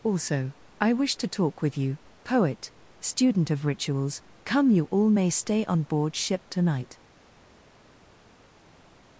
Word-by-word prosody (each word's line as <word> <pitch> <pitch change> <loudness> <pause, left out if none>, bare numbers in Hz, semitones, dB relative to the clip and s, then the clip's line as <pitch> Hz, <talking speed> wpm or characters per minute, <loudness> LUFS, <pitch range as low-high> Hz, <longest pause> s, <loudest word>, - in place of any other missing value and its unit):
Also, 150 -10 -1 0.3
I 215 +3 +4
wish 275 +2 +1
to 235 - -3
talk 175 -11 -2
with 150 -2 -2
you, 135 +1 -3 0.2
poet, 225 - 0 0.3
student 215 - +2
of 150 -1 -2
rituals. 140 -1 -2 0.2
Come, 270 +1 +4
you 170 -8 +4
all 210 +3 +3
may 195 -4 +4
stay 215 +6 +1
on 170 -5 0
board 150 +1 -2
ship 190 -2 -1
tonight." 165 -9 -1
170 Hz, 130 wpm, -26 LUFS, 145-215 Hz, 0.3 s, I